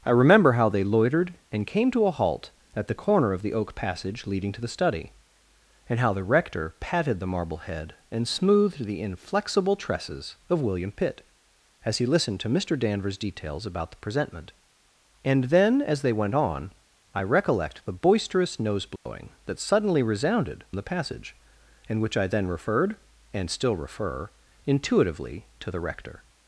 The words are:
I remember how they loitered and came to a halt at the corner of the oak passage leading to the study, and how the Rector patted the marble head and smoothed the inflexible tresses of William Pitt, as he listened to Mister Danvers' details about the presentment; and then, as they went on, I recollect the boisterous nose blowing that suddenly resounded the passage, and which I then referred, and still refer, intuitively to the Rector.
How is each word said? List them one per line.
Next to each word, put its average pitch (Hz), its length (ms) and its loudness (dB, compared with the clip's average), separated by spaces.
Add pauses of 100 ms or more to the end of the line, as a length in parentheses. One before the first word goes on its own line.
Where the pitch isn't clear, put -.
I - 60 -2
remember 135 440 8
how 117 160 4
they 101 140 2
loitered 120 520 2 (160)
and 107 160 -2
came 240 240 2
to 226 160 2
a 185 40 2
halt 87 380 -2 (260)
at 104 120 -2
the 113 80 -2
corner 151 380 2
of 92 100 -4
the 110 100 -2
oak 107 220 -2
passage 98 500 -6
leading 98 280 -2
to 117 80 -10
the 117 60 -6
study, 98 460 -2 (760)
and 117 120 0
how 120 120 2
the 95 120 -2
Rector 92 560 0
patted 147 400 -2
the 92 80 -6
marble 87 300 -4
head 80 360 -10 (160)
and 113 180 -4
smoothed 196 580 2
the 98 140 -4
inflexible 185 760 0
tresses - 600 -8 (120)
of 175 120 2
William 98 300 -2
Pitt, - 340 -4 (600)
as 113 140 -2
he 123 80 2
listened 120 320 0
to 107 100 -6
Mister 165 260 0
Danvers' 104 440 -2
details 87 480 -8
about 87 240 -6
the - 60 -20
presentment; 110 560 -6 (720)
and 135 220 2
then, 202 380 4
as 147 180 0
they 127 120 2
went 104 200 0
on, 90 400 -2 (400)
I 101 80 -4
recollect 107 640 0
the 95 80 -8
boisterous 185 680 2
nose 104 280 -2
blowing - 460 -14 (120)
that - 140 -8
suddenly 202 420 2
resounded 117 640 0 (100)
the 98 80 -6
passage, - 520 -8 (540)
and 110 100 0
which 107 160 -2
I 98 120 2
then 101 180 2
referred, 113 500 0 (360)
and 92 180 -4
still 117 260 0
refer, 76 540 -8 (380)
intuitively 101 800 0 (140)
to 92 100 -8
the 90 80 -4
Rector. - 440 -8 (240)